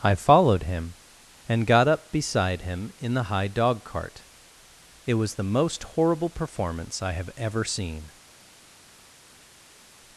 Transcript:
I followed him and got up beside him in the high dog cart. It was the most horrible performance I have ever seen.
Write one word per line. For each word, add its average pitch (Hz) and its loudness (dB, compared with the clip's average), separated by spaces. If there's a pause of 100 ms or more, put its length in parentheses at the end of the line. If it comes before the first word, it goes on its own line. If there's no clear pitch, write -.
I 101 6
followed 135 6
him 85 -6 (520)
and 113 2
got 120 6
up 151 0
beside 92 0
him 90 -6
in 120 -4
the 123 -2
high 98 0
dog 113 0
cart. - -10 (800)
It 120 2
was 110 0
the 101 -4
most 123 0
horrible 165 0
performance 87 -6
I 95 -4
have 90 -6
ever 110 -4
seen. 80 -6 (2000)